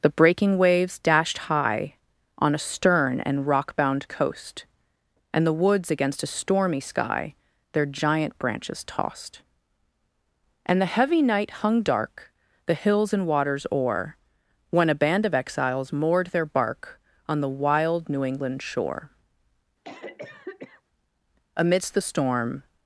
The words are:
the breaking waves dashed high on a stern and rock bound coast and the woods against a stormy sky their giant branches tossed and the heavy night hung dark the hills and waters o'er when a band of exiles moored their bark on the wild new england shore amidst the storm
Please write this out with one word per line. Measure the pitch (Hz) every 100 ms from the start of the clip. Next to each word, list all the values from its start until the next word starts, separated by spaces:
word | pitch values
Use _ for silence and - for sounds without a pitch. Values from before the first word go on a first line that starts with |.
the | 156
breaking | - 165 175 202 190
waves | 185 180 185 -
dashed | - 156 160 -
high | - 151 123 107 147 _ _ _ _ -
on | 147
a | 151
stern | - - 185 175 135 127
and | - 139
rock | 139 139 -
bound | - 139 139 -
coast | - 139 - - - - _ _ _ _ _ _
and | 160
the | 165
woods | 156 190 202 175
against | 151 139 -
a | -
stormy | - - 190 190 139
sky | - - - - - - _ _ _
their | 156 143
giant | 139 151 156 156 -
branches | 127 110 - -
tossed | - - - - - - _ _ _ _ _ _ _ _ _ _ _ _ -
and | 185
the | 185
heavy | 214 269 330
night | 262 208 214 -
hung | 214 233
dark | 196 113 - - - _ _ _ -
the |
hills | 160 208 208 214
and | 202 175
waters | 147 139 139 -
o'er | 139 127 95 120 - _ _ _ _ _
when | 170 165
a | 147
band | 151 190 214
of |
exiles | 139 - - 131 131 131
moored | 143 156 175 180
their | 175 156
bark | 135 110 - - - _ _ -
on | 151
the | 139
wild | 135 143 151 160 170 160
new | 139
england | 135 135 131 131
shore | - - 78 - 151 _ _ _ _ _ _ _ - - - - - - - 370 - _ _ _ _ _ _ _ _ -
amidst | 170 185 -
the | -
storm | - - 135 123 117 139 _ _